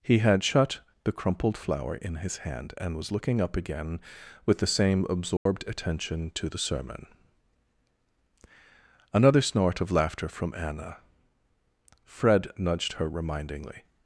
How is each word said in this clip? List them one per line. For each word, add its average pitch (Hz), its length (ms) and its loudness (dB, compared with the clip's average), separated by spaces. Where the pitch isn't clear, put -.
He 117 180 4
had 104 240 6
shut - 380 2
the 107 80 2
crumpled 101 460 -2
flower 71 380 -4
in 85 220 -8
his 90 200 -6
hand - 400 -10
and 85 180 -4
was 80 160 -6
looking 113 280 0
up 87 160 0
again 82 440 -6
with 104 120 4
the 101 100 0
same 95 420 4
absorbed 90 580 -2
attention 82 640 -6
to - 180 -6
the 85 80 -8
sermon. - 500 -6
Another 135 280 8
snort 92 400 2
of 92 100 -2
laughter 80 380 0
from - 260 -6
Anna. 82 420 -8
Fred 107 540 2
nudged 87 360 -2
her 80 160 -4
remindingly. 73 760 -8